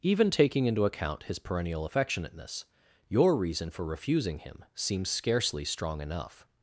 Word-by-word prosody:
Even 200 +3 +5
taking 140 -5 +5
into 110 -3 +3
account 100 - -3
his - - -6
perennial 85 -3 -4
affectionateness, 130 - -3 0.4
your - - +6
reason 85 -2 -2
for 90 +1 -7
refusing 85 - -1
him - - -17
seems 95 -1 -1
scarcely 115 -11 +1
strong 80 -1 -3
enough." 80 +3 -9
95 Hz, 145 wpm, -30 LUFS, 80-135 Hz, 0.4 s, your